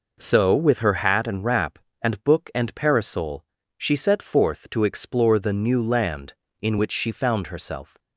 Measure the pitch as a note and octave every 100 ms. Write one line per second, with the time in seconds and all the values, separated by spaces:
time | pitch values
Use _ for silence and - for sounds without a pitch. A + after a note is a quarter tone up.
0 | _ _ - A2+ F#2+ A#2 E3 B2 A2+ F#2
1 | G2+ G2+ A2+ G2 G#2+ A#2+ D#2 _ _ _
2 | A#2 G#2 - D#3+ - B2 A#2+ - D3+ C3
3 | - F#2+ D#2 C#2+ _ _ _ _ - B2
4 | - C#3+ - C#3+ F2+ D2+ - A2+ G#2 -
5 | - B2 A#2 G#2+ G#2 G2+ A2 B2+ A2+ A#2+
6 | F#2+ C#2+ C#2+ _ _ _ G#2+ G#2+ G#2+ -
7 | A2+ - B2+ A2 F2 E2+ - C#2+ C2+ _
8 | _